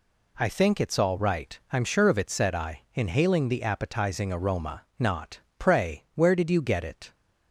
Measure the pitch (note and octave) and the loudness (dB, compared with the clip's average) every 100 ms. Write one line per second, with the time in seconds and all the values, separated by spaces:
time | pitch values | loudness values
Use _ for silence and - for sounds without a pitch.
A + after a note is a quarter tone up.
0 | _ _ _ - - - G3 G3+ A2+ - | _ _ _ -4 -4 2 2 2 -2 0
1 | G2 F#2 G2+ E2+ C#2+ - _ C3 A#2 - | 0 2 0 -2 -6 -20 _ -2 0 2
2 | G#3 G#2 F#2 - G2+ E2+ D#2+ D#2 _ - | 4 2 -2 0 0 0 -6 -10 _ -4
3 | G#2 G2+ F3 F3 B2+ A#2+ A2 G2 - - | 0 2 2 2 0 -2 -4 -4 -6 -4
4 | G2+ F2+ G2 F2 F#2+ F#2 D#2 D#2 _ _ | -4 -2 -4 -2 -2 -2 -4 -10 _ _
5 | A#2 E2+ - - _ _ - D#3+ E2+ D2+ | -2 -2 -8 -20 _ _ 2 2 0 -8
6 | _ - E3+ F#3 E3 F3 B2 F2+ D#2 - | _ 2 2 4 2 0 0 -2 -4 -14
7 | - _ _ _ _ | -20 _ _ _ _